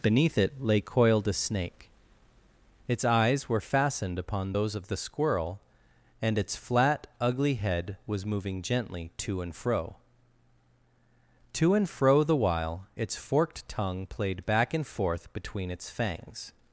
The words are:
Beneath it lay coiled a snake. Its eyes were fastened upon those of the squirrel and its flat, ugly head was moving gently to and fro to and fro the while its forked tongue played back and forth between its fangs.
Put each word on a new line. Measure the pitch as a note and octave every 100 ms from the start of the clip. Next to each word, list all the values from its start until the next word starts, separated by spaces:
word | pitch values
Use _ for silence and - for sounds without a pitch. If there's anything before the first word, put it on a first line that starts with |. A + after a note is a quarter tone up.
Beneath | G#2+ A#2 D#3+ -
it | F#2+ C3+
lay | B2+ G#2+
coiled | - B2+ A#2 A2 G2+
a |
snake. | F2+ - G#2 F2 - - _ _ _ _ _ _ _ _ _ -
Its | A#2+
eyes | B2 A#2 A2+ C#3 -
were | A2+
fastened | - C3+ C#3 - F#2+ F2+
upon | - G2+ F#2+
those | G2 G#2+
of | G2+ F2+
the | G2
squirrel | - - D3+ G2 D#2+ G2 _ _ _ _ _ _
and | A2 G#2+
its | G2 -
flat, | - A#2+ C3+ D3 - _
ugly | B2 B2+ C#3+
head | B2 G2+ F2 F2+ G2 -
was | G#2
moving | G2+ G#2 G2 F#2
gently | F2+ B2 G#2 F2+ E2 -
to | - F#2
and | F2
fro | - B2 G#2+ E2 - _ _ _ _ _ _ _ _ _ _ _ _ _ _ _
to | - E3
and | G#3 G3
fro | - C3+ C#3+
the | D3+ D3+
while | G2+ E2+ D#2+ E2+ F#2+
its | - A2 -
forked | - C#3 E3 - -
tongue | - G2 F#2 F#2+
played | - G2 F#2
back | G2+ G#2+ A#2+
and | D#3+ D3
forth | - F#2 E2+ -
between | - - G2+ F2+
its | F2+ -
fangs. | - A2 - - A2 - _ _